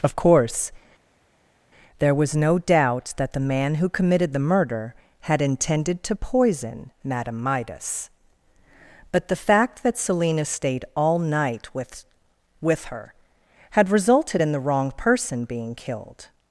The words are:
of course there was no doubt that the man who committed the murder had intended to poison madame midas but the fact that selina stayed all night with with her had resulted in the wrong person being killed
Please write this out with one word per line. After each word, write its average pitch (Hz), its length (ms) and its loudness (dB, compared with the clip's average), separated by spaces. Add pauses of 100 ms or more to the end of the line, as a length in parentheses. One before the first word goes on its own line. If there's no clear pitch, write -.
of 143 120 -2
course 151 560 4 (1300)
there 143 160 4
was 147 220 0
no 156 220 2
doubt 139 580 2
that 135 160 -2
the 135 80 -4
man 135 360 0
who 175 120 0
committed 180 460 2
the 139 60 0
murder 135 540 0 (280)
had 151 200 0
intended 151 640 -2
to 214 120 -4
poison 170 760 -2 (140)
madame 120 360 -6
midas 120 680 -6 (1040)
but 180 160 -2
the 185 80 -2
fact 214 480 0
that 240 140 0
selina 165 460 0
stayed 131 400 -4 (120)
all 160 240 2
night 151 540 -2
with - 300 -10 (560)
with 156 260 0
her 110 280 -14 (580)
had 202 180 4
resulted 214 520 4
in 151 120 2
the 143 80 -2
wrong 135 320 0
person 135 540 -2
being 117 280 -8
killed - 540 -12 (220)